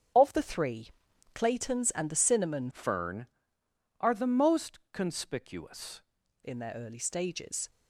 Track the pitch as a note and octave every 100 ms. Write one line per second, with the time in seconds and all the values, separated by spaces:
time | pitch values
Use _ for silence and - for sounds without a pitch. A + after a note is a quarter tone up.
0 | _ B3 C#4+ D#4 - - C#3+ A2+ A2+ _
1 | _ _ _ - A#3 B3 - B3 A#3+ -
2 | D#3 D#3 - A#3 F3 D3 B2+ - - F#2
3 | F2 G2+ B2+ _ _ _ _ _ _ _
4 | A#3 A3 B3+ B3 D4 E4 - - _ -
5 | F#3 - - C3+ - F2+ D2+ - - -
6 | _ _ _ _ - B2 A#2 A#2 A#2 A#2+
7 | - F3 F3+ E3 - - - _